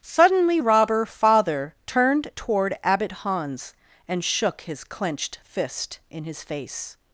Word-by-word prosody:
Suddenly 345 0 +5
Robber 220 -4 +4
Father 170 -11 +2
turned 265 +4 +2
toward 195 -3 -1
Abbot 195 0 0
Hans 160 -10 -5 0.3
and 175 -1 -3
shook 210 -6 0
his 155 -6 -10
clenched 170 -9 -6
fist - - -6
in 160 +1 -11
his 160 -2 -10
face. 145 -5 -9
195 Hz, 125 wpm, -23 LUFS, 160-225 Hz, 0.3 s, Suddenly